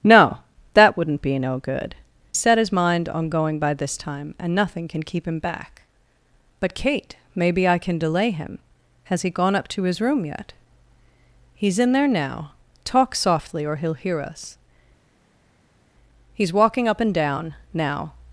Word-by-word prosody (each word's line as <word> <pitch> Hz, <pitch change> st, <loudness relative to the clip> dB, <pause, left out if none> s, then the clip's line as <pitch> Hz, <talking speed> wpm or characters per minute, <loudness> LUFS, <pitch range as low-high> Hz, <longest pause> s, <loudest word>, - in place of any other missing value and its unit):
"No, 220 Hz, 0 st, +9 dB, 0.3 s
that 210 Hz, -2 st, +9 dB
wouldn't 155 Hz, -4 st, -2 dB
be 135 Hz, -1 st, -1 dB
no 130 Hz, -1 st, -3 dB
good. 135 Hz, 0 st, -6 dB, 0.4 s
Set 230 Hz, -1 st, +5 dB
his 225 Hz, -3 st, +2 dB
mind 175 Hz, -2 st, +1 dB
on 165 Hz, -1 st, -4 dB
going 155 Hz, -1 st, -1 dB
by 150 Hz, 0 st, 0 dB
this 140 Hz, -1 st, -5 dB
time, 145 Hz, 0 st, -10 dB
and 175 Hz, -1 st, -3 dB
nothing 185 Hz, -4 st, -1 dB
can 160 Hz, 0 st, -6 dB
keep 175 Hz, +2 st, -7 dB
him 165 Hz, -1 st, -4 dB
back. 170 Hz, +2 st, -8 dB, 0.8 s
But -, -, -3 dB
Kate, 270 Hz, -1 st, -2 dB, 0.2 s
maybe 185 Hz, +1 st, +2 dB
I 175 Hz, 0 st, +5 dB
can 175 Hz, -1 st, -4 dB
delay 175 Hz, +8 st, +1 dB
him. 155 Hz, -7 st, -9 dB, 0.5 s
Has 180 Hz, +3 st, -2 dB
he 185 Hz, -, -1 dB
gone 185 Hz, +3 st, +1 dB
up 195 Hz, -, -2 dB
to 195 Hz, -, -4 dB
his 180 Hz, +2 st, -1 dB
room 250 Hz, -, 0 dB
yet?" 145 Hz, -, -12 dB, 1.0 s
"He's 200 Hz, -, -1 dB
in 245 Hz, +1 st, +4 dB
there 280 Hz, +1 st, +4 dB
now. 150 Hz, -, -3 dB, 0.3 s
Talk 260 Hz, 0 st, +3 dB
softly 165 Hz, -3 st, 0 dB
or 150 Hz, +1 st, -3 dB
he'll 160 Hz, +1 st, -3 dB
hear 170 Hz, -2 st, -4 dB
us. 165 Hz, +4 st, -12 dB, 1.7 s
He's 200 Hz, -7 st, -1 dB
walking 225 Hz, +4 st, +4 dB
up 215 Hz, +1 st, 0 dB
and 220 Hz, -3 st, +1 dB
down, 155 Hz, -1 st, -2 dB, 0.2 s
now." 145 Hz, -, -4 dB
175 Hz, 165 wpm, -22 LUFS, 155-205 Hz, 1.7 s, No